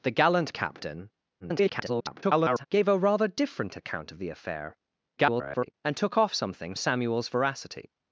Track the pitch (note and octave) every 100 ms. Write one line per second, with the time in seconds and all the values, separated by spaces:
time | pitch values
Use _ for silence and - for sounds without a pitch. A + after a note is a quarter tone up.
0 | C3+ A#2 D#3 F3+ D#3 - E2+ C#2 D#2+ D#2
1 | G2+ _ _ _ F2 D#3+ G3 - - A#2+
2 | - - G3 D#3 D#3+ B2 - G3+ G3 G3
3 | G3 G#3 G#3+ - C#4+ - G#2 F2 - F2
4 | D2+ D#2+ F2+ D2+ - D#2 D2+ - _ _
5 | _ - C#3+ A#2+ - - B2 _ D3+ D3
6 | G3+ - G#3+ - G2+ - F2 F#2+ - B2
7 | A#2+ A#2 A#2 B2 C3+ C3+ - - - _
8 | _